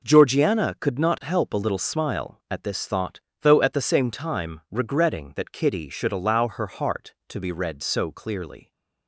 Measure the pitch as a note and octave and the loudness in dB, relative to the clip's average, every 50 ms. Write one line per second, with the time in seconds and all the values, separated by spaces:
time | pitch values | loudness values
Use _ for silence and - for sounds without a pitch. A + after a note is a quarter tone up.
0 | - A2 D3+ D3+ D3 B2 B2+ C#3 D3 F#3 A3+ A3+ F#3 G#2 F2+ _ - C3+ A#2+ C3 | 2 8 8 8 8 8 6 2 2 2 2 2 0 -2 -2 _ -4 -4 0 2
1 | D#3+ E3 E3 - - D3 F3 F#3 B2+ _ - G#2 G2+ G#2+ G2 F#2+ - - - D#3 | 0 0 0 -2 -4 -2 -2 -2 0 _ -2 -2 0 0 -2 -2 -4 -4 -2 -2
2 | D#3 D3 G#2+ D#2+ - - - _ _ _ G2+ F2+ - G#2 G2 - - - G#2 F#2+ | -2 0 -2 -4 -4 -8 -12 _ _ _ -8 -6 -4 -6 -6 -6 -6 -4 -2 -2
3 | F#2 F2 - - _ _ _ _ - D3+ D3+ C#3+ - C3+ - D3 - - E3+ D3 | -2 -4 -8 -16 _ _ _ _ 6 6 6 6 6 2 0 -2 -2 0 0 2
4 | B2+ A#2+ - - D3 E3 C#3+ G2 E2 E2 D#2+ E2 _ _ - A2+ A#2+ A2+ C#3 D3+ | 0 0 -4 -6 -8 -6 -4 -4 -4 -6 -8 -12 _ _ -4 -4 -4 -2 0 0
5 | E3+ D#3+ G#2+ E2 C#2+ C#2+ C#2 - - - - - E3 D3 G#2+ F2 D#2 C#2 - - | 0 0 0 -4 -10 -10 -8 -8 -8 -8 -6 -2 -2 0 0 -2 -8 -8 -8 -4
6 | - A2+ G#2 F#2 F2+ G#2 A2 A#2 A#2+ A#2 - - A2 F#2+ - - D3 B2 F#2 - | -4 -2 -2 0 0 0 2 2 0 -2 -2 -6 -8 -8 -6 -4 -4 -4 -4 -4
7 | _ - _ _ _ _ - G#2 F2+ F2+ E2+ E2 F#2 E2+ D2+ C#2+ - - - B2 | _ -16 _ _ _ _ -10 -6 -4 -4 -4 -2 -4 -4 -4 -6 -8 -4 -2 -2
8 | F#2 D#2+ - - - A2+ G#2+ F#2+ F2 D2 - - - _ _ _ _ _ _ _ | -2 -4 -6 -8 -6 -6 -4 -4 -6 -8 -12 -18 -20 _ _ _ _ _ _ _
9 | _ | _